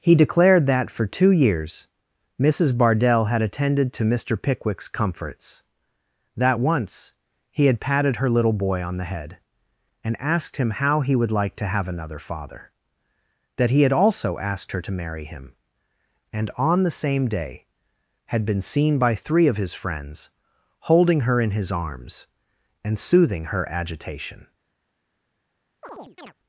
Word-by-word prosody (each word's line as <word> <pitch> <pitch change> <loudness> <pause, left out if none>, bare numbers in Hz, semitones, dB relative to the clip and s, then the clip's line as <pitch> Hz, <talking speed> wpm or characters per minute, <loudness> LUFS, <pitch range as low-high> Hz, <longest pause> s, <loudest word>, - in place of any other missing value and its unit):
He 170 -1 +7
declared 175 +2 +6
that 130 -2 +1
for 115 - -3
two 185 - +3
years, 105 - +1 0.5
Missus 150 +1 +3
Bardell 120 -1 +3
had 115 +1 0
attended 140 +4 -1
to 110 - -2
Mister 115 0 0
Pickwick's 110 - -3
comforts, 100 -6 -5 0.7
that 125 0 +2
once 125 - -2 0.4
he 145 - +2
had 125 -5 +2
patted 140 -2 +1
her 130 +1 -1
little 115 -1 +2
boy 95 -3 -2
on 90 +1 -6
the 90 -1 -7
head 80 -6 -10 0.6
and 115 0 -4
asked 160 +4 -1
him 125 -5 -1
how 140 +5 0
he 135 -1 +1
would 115 -2 0
like 100 -2 -2
to 105 - -4
have 95 -1 -3
another 80 -3 -9
father; 75 - -12 0.9
that 125 -1 +2
he 145 +2 +5
had 135 -1 +4
also 180 - +2
asked 100 0 -4
her 95 - -4
to 90 +1 -7
marry 80 -2 -8
him, 65 -5 -15 0.8
and 110 0 -4
on 170 +8 +2
the 175 - +1
same 135 -3 0
day 80 - -7 0.6
had 110 -3 -2
been 100 -3 -1
seen 145 +6 +2
by 120 -2 +3
three 155 - +2
of 115 - 0
his 95 -4 -1
friends 75 -5 -7 0.5
holding 170 -2 +4
her 120 0 +1
in 110 -3 -1
his 100 -2 -2
arms 75 -8 -7 0.6
and 110 0 -2
soothing 105 - +4
her - - -4
agitation. 85 -1 -8
115 Hz, 150 wpm, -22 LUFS, 95-140 Hz, 0.9 s, He